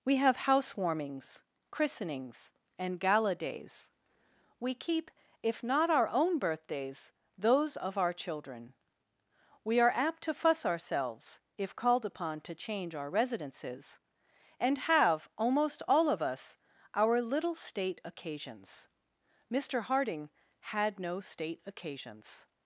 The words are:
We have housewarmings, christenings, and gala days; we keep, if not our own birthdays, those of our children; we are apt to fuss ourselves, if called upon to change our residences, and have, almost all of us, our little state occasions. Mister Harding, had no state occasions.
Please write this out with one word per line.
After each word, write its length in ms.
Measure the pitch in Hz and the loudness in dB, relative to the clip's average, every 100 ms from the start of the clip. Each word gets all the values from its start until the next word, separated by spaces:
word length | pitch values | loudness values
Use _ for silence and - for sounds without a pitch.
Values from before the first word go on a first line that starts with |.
We 120 | - | 2
have 320 | 269 269 254 - | 6 6 4 4
housewarmings, 960 | 269 269 - 180 156 143 139 - - _ _ _ | 4 2 -2 0 0 -2 -8 -12 -20 _ _ _
christenings, 840 | - 302 - 175 135 127 113 - _ _ | -2 -2 -2 -6 -4 -8 -14 -20 _ _
and 240 | - 185 180 | -8 -4 0
gala 360 | 190 214 214 | 4 4 4
days; 560 | 170 151 - - - - _ _ _ _ _ _ _ | -2 -4 -6 -12 -16 -20 _ _ _ _ _ _ _
we 140 | 254 | -6
keep, 380 | 247 - 330 320 _ _ _ | -4 -2 -2 -2 _ _ _
if 180 | 226 226 | -4 -2
not 300 | 233 277 330 | 0 2 4
our 160 | 302 233 | 4 4
own 320 | 226 349 330 | 2 2 2
birthdays, 760 | 180 156 - 147 135 139 - _ _ - | 0 -2 -4 -6 -6 -10 -18 _ _ 0
those 400 | 214 269 302 - | 4 4 2 -4
of 220 | 190 196 | -4 0
our 120 | 175 | 0
children; 640 | 175 - 151 143 120 117 _ _ _ _ _ _ _ _ _ | -2 -6 -6 -8 -12 -14 _ _ _ _ _ _ _ _ _
we 160 | 214 233 | 0 4
are 120 | 240 | 6
apt 320 | 220 294 320 | 4 0 0
to 100 | - | -6
fuss 320 | - 320 320 | 2 2 4
ourselves, 760 | 202 170 - 156 127 113 - - _ | 0 -2 -2 -2 -2 -6 -14 -18 _
if 200 | - 190 | -6 -6
called 280 | - 247 247 | 0 2 2
upon 380 | 214 - 165 156 | 0 -4 -6 -6
to 140 | - | -8
change 400 | 165 - 208 175 | -10 -6 -6 -4
our 160 | 160 143 | -6 0
residences, 880 | 185 247 226 143 - 135 127 - - _ _ _ _ _ _ | 0 0 -2 -8 -8 -10 -10 -14 -20 _ _ _ _ _ _
and 300 | 254 269 285 | 0 0 4
have, 400 | 320 202 156 - - | 6 6 4 -4 -2
almost 460 | 233 269 302 - - | 2 4 2 -2 2
all 220 | 294 330 | 4 4
of 100 | 185 | 2
us, 380 | 143 131 - - _ _ - | 0 -4 -10 -20 _ _ -6
our 260 | 202 220 240 | 2 4 4
little 320 | 233 285 339 | 2 0 0
state 480 | 330 - - 190 175 | -4 -8 -4 -4 -4
occasions. 840 | 165 - 170 147 143 110 - - - _ _ _ _ _ _ | -10 -10 -8 -8 -8 -12 -16 -18 -20 _ _ _ _ _ _
Mister 300 | 247 269 254 | -4 -2 -4
Harding, 500 | 208 269 254 156 151 _ _ _ - | 0 0 0 -4 -8 _ _ _ -6
had 260 | 214 214 190 | 0 0 -2
no 200 | 175 180 | -4 -4
state 420 | 190 - 160 170 - | -8 -8 -6 -6 -12
occasions. 800 | - 165 139 123 107 - - - _ | -10 -10 -10 -12 -16 -18 -20 -20 _